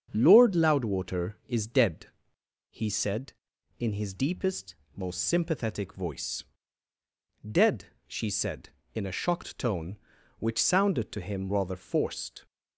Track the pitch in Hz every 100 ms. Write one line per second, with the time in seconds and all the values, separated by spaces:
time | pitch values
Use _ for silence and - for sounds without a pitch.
0 | _ 107 135 214 240 175 160 143 117 95
1 | 90 92 87 - - 120 107 135 110 80
2 | - _ _ _ _ _ _ - 107 -
3 | 104 107 135 _ _ _ _ _ 117 101
4 | 104 95 139 180 190 185 - - _ -
5 | 92 - - 170 170 165 113 104 98 -
6 | 87 69 - - - _ _ _ _ _
7 | _ _ _ _ 107 107 220 113 - _
8 | _ - 107 - 101 73 - _ _ 113
9 | 98 - - 175 - - 120 90 85 -
10 | _ _ _ _ 113 - - 185 202 143
11 | 107 - 87 98 95 101 92 90 - 160
12 | 107 - - - _ _ _